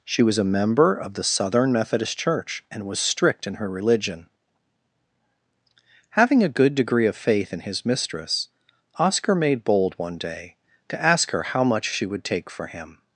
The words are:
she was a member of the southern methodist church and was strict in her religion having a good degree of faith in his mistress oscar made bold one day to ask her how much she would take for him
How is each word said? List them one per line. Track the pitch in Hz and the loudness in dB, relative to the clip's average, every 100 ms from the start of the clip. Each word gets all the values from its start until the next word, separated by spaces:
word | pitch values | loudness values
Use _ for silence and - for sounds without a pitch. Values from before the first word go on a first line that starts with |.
she | - - | -4 2
was | 113 104 | 2 2
a | |
member | 98 98 104 117 170 | 0 0 2 4 2
of | 196 82 | 2 -6
the | 101 | -6
southern | - - 101 120 131 | -4 -2 0 2 2
methodist | 117 113 117 110 - | 0 0 -2 -4 -4
church | - 147 - - _ | -4 -4 -6 -12 _
and | 110 | -10
was | 98 98 | -8 -4
strict | - - 170 - | -4 0 0 0
in | 104 | -8
her | 95 104 | -6 -6
religion | 92 107 117 101 82 85 _ _ _ _ _ _ _ _ _ _ _ _ _ _ _ _ _ _ | -2 2 2 0 -8 -14 _ _ _ _ _ _ _ _ _ _ _ _ _ _ _ _ _ _
having | - 247 277 | 2 4 6
a | 185 | 4
good | 120 139 | 4 4
degree | 139 117 120 | 4 2 4
of | 110 | 2
faith | - - 104 95 | 2 0 2 0
in | 87 | -6
his | - 92 | -8 -6
mistress | 117 127 - 80 80 - - _ _ _ _ - | -2 -2 -2 -8 -6 -6 -6 _ _ _ _ 0
oscar | 175 - - | 0 0 0
made | 185 151 131 | 2 2 0
bold | 110 101 95 - | 2 2 2 -2
one | 85 85 | -8 -6
day | 85 82 87 _ _ _ _ | -8 -10 -14 _ _ _ _
to | - | 0
ask | 156 170 - | 2 2 0
her | 85 | -2
how | - 131 | -2 0
much | 127 107 - | 2 0 -2
she | - | -4
would | 101 98 | -4 -6
take | - 95 - | -4 -6 -6
for | - 85 | -12 -12
him | 85 80 80 _ | -12 -14 -18 _